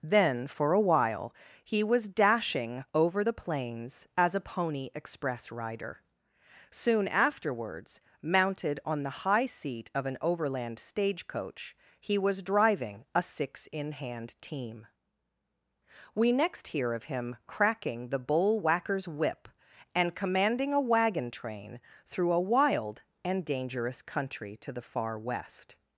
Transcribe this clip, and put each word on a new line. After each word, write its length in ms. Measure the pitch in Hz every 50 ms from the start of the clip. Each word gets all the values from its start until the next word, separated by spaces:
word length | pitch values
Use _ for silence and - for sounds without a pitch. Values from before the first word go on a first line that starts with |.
| -
Then, 440 | 156 202 208 190 151 127 120 123
for 260 | 139 - - 151 147 170
a 60 | 208
while, 540 | 214 185 165 139 120 113 107 - 98 120 _ - - - - - _
he 200 | - 220 208 214
was 260 | 208 240 247 214 208
dashing 760 | 180 - 202 202 226 233 214 - - 139 117 113 120 127 135 _ -
over 300 | 160 160 175 175 202
the 120 | 208 226 226
plains 720 | - - 180 160 139 127 120 117 113 117 123 - - - _ _
as 160 | - 175 175 175
a 80 | 196
pony 480 | - - - 185 175 165 151 139 135 - _
express 580 | 156 _ - - - - 135 123 120 - -
rider. 500 | 117 120 113 113 113 113 117 113 - - _ _ _ _ _ _ _ _ _ _ - - - _
Soon 360 | - - - 240 226 214 196
afterwards, 920 | - - 180 226 294 - - - 151 127 113 113 104 80 82 104 - - - _ _ _ _
mounted 580 | - 156 180 190 185 196 190 - - 151 147 - _
on 180 | 156 160 147 139
the 200 | 139 - - -
high 220 | 185 202 226 269
seat 460 | 254 - - - 143 123 113 113 - -
of 120 | 139 127
an 120 | 135 131 -
overland 580 | - 165 175 165 160 139 135 127 120 117 117 -
stagecoach, 960 | - - - 208 202 196 196 175 - - - 117 95 92 - - - - - _ _ _ _ _
he 180 | - - 202
was 260 | 202 190 196 196 190 180
driving 600 | 185 196 208 214 226 208 156 127 104 101 104 - _ _
a 100 | 175 170
six 440 | - - - 143 - - - -
in 240 | - - 151 147 151
hand 440 | 147 135 139 123 120 117 117 117 - _
team. 460 | - - 151 139 123 113 113 110 107 - _ _ _ _ _ _ _ _ _ _ _ _ _ _ _ _ _ _ _ _ - - - - _
We 160 | 208 226 240
next 380 | 240 262 302 359 - - - -
hear 240 | - 147 127 120 117
of 120 | 117 -
him 300 | - 143 123 123 120 123 - _
cracking 640 | - - - 202 214 220 _ - 147 117 117 123 120
the 100 | 139 131
bull 420 | 123 - 151 165 185 208 226 214
whacker's 460 | 156 156 165 175 - - 196 190 190
whip, 420 | 180 151 143 160 - - _ _ - _ _ _ _ - - - _ _
and 200 | 180 175 175 170
commanding 580 | - 202 185 185 190 196 214 233 247 277 285 285
a 80 | 285
wagon 500 | 269 233 226 226 226 226 190 165 123 120
train 500 | - - - 117 107 104 101 104 107 127 _ - - - _
through 260 | - - - 180 175
a 80 | 170 170
wild 640 | 180 190 226 254 294 285 202 127 110 107 107 - _ _ _ _ -
and 180 | 180 190 190 160
dangerous 580 | 160 139 131 131 123 127 127 117 123 131 -
country 540 | - - - 147 139 135 - - 110 101 104
to 140 | - - -
the 120 | 123 123 -
far 360 | - - 123 113 113 113 110
West. 600 | 110 120 123 92 80 - - - - - - _ _ _ _